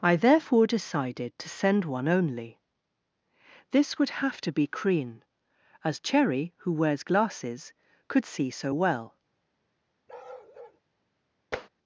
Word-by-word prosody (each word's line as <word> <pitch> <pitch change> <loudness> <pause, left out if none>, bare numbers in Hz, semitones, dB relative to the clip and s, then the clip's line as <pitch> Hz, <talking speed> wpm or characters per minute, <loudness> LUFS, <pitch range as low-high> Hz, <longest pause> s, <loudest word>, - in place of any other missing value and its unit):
I 175 0 +6
therefore 245 - +6
decided 140 - -4
to - - -11
send 195 0 +1
one 130 -1 -4
only. 135 -11 -1 1.1
This 285 +3 +2
would 290 - +3
have 270 -2 -3
to 170 - -3
be 150 -1 +1
Crean, 140 - -2 0.6
as 155 -4 -2
Cherry, 175 - +1
who 175 - -3
wears 155 -3 0
glasses, 180 - -1 0.4
could 270 - +1
see 140 -4 -4
so 135 +2 -4
well. 145 -8 -1
165 Hz, 110 wpm, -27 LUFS, 130-210 Hz, 1.1 s, I